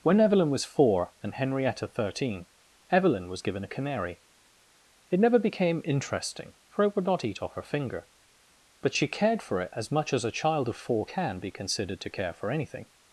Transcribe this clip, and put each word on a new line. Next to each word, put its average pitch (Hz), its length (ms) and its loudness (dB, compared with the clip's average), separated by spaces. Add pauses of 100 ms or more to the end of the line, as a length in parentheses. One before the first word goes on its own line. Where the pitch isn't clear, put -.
When 180 160 6
Evelyn 196 300 6
was 131 160 0
four 101 560 4
and 101 140 -6
Henrietta 131 520 -2
thirteen, 101 600 -4 (420)
Evelyn 147 400 4
was 92 140 -8
given 98 200 -2
a 98 80 -10
canary. 120 500 -6 (920)
It 180 80 2
never 233 180 6
became 185 480 0
interesting, - 720 -4 (140)
for - 140 0
it 202 120 0
would 190 100 0
not 185 180 0
eat 101 200 -4
off 90 100 -6
her 90 80 -6
finger, 120 460 -6 (760)
but - 140 -2
she 147 120 0
cared 220 360 0
for 92 180 -2
it 90 120 -4
as - 180 -6
much 147 200 0
as 120 140 0
a 110 60 -2
child 156 360 0
of 113 80 -4
four 113 300 -2
can 113 380 -4
be 98 100 -6
considered 95 500 -6
to - 100 -8
care 90 220 -4
for 104 200 -6
anything. - 340 -6 (260)